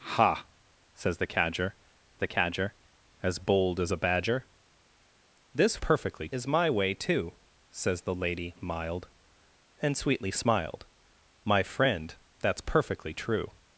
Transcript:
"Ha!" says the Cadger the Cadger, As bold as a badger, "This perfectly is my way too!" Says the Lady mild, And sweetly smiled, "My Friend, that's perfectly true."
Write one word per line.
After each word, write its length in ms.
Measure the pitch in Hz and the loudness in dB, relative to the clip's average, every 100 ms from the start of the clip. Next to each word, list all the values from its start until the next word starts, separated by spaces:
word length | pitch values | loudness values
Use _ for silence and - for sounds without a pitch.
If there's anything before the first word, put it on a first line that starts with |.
| - | -4
"Ha!" 320 | - 104 78 - _ _ _ _ | 4 4 4 -6 _ _ _ _
says 220 | - 95 87 | -2 -2 0
the 100 | 92 | -2
Cadger 460 | - 82 80 92 - - _ _ - | 2 0 0 -4 -4 -20 _ _ -6
the 100 | 95 | -2
Cadger, 440 | - 87 85 98 - _ _ _ _ | 0 0 0 -4 -6 _ _ _ _
As 160 | 92 87 | -4 -2
bold 420 | 95 98 92 90 | 2 2 2 0
as 120 | 87 | -2
a 60 | 90 | -2
badger, 500 | 90 90 87 127 - _ _ _ _ _ _ _ _ _ _ | 0 0 0 -2 -4 _ _ _ _ _ _ _ _ _ _
"This 260 | 127 208 - | 2 2 2
perfectly 520 | - 156 - - - | 2 2 0 -6 -6
is 140 | 131 120 | -6 -2
my 240 | 156 165 | 0 2
way 240 | 110 95 | 2 0
too!" 400 | 101 - 160 85 - _ _ _ | 0 -2 -2 -2 -12 _ _ _
Says 300 | - 104 90 | -4 -2 0
the 140 | - | -2
Lady 400 | 90 90 87 87 - | -2 -2 -4 -8 -8
mild, 520 | 90 82 82 87 - _ _ _ _ _ _ _ | -6 -4 -4 -6 -8 _ _ _ _ _ _ _
And 160 | 147 139 | -4 -2
sweetly 340 | 151 131 95 | -2 -2 -2
smiled, 540 | - 120 107 80 - - _ _ _ _ _ | -2 0 0 -2 -10 -16 _ _ _ _ _
"My 180 | - 101 | 2 2
Friend, 540 | 92 - 135 90 80 - _ _ | 2 2 2 2 -6 -14 _ _
that's 220 | 104 - | -2 -2
perfectly 520 | - 160 - 92 - | 0 0 0 -6 -6
true." 380 | 78 - 107 80 - _ | -8 -2 -2 -2 -12 _